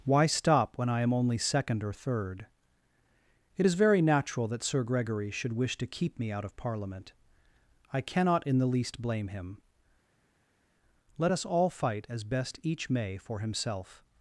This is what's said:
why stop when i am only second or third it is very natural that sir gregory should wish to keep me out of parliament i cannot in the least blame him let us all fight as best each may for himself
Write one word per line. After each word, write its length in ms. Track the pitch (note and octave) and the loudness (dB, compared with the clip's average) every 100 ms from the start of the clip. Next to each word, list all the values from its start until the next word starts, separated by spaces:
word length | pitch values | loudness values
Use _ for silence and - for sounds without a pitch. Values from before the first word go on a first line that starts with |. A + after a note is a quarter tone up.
why 220 | C3 C#3 | 4 4
stop 460 | D#3 - - C#3+ A2 - | 4 4 4 4 2 -2
when 120 | B2 | -2
i 120 | A#2 | 2
am 120 | A#2+ | 2
only 240 | B2 B2 A#2 | 2 2 0
second 460 | - C#3+ - A2 | 0 0 0 -2
or 100 | G#2 | -4
third 540 | G2+ - A#2+ F#2+ F#2 G#2+ _ _ _ _ _ _ _ _ _ _ - | -6 -4 -4 -4 -8 -14 _ _ _ _ _ _ _ _ _ _ 2
it 100 | |
is 80 | F#3+ | 2
very 260 | F3 G#3+ G3 | 4 4 6
natural 460 | D#3 D3 - - A2 | 6 4 2 -4 -2
that 160 | A#2 | -2
sir 200 | - C#3 | -2 -2
gregory 480 | A#2 B2+ A2+ G#2+ G#2 | 0 0 0 -2 -4
should 220 | - A#2+ | -4 -4
wish 240 | A2+ B2+ - | -2 -2 -2
to 100 | B2 | -8
keep 320 | - F3 - | -4 -4 -4
me 120 | A#2 | -6
out 140 | G#2 | -4
of 100 | G2+ | -8
parliament 560 | - A#2+ A2 G2 F#2+ - _ _ _ _ _ _ _ _ | -8 -6 -4 -6 -10 -14 _ _ _ _ _ _ _ _
i 80 | C3+ | -6
cannot 480 | - F#3 F3+ E3+ C#3+ | -2 2 4 4 4
in 120 | C3 | 2
the 60 | |
least 360 | B2+ B2 A#2+ - | 4 2 -2 -4
blame 260 | A#2 A2 G2+ | -4 -2 -4
him 300 | G2+ F2+ F#2+ _ _ _ _ _ _ _ _ _ _ _ _ _ _ _ - | -8 -10 -14 _ _ _ _ _ _ _ _ _ _ _ _ _ _ _ -2
let 140 | E3 | 0
us 160 | F#3 - | 0 0
all 240 | E3+ F3+ | 2 2
fight 360 | - C3 G#2+ - | 0 -2 -2 -6
as 140 | A#2+ | -8
best 340 | G#2 B2+ B2+ - | -2 -4 -4 -6
each 280 | D#3+ E3 - | -6 -4 -2
may 260 | B2+ G2+ F#2+ | -2 -2 -8
for 220 | - G#2+ | -8 -6
himself 680 | G#2+ G#2 A#2+ G2 F#2 - _ _ | -4 -4 -4 -6 -10 -20 _ _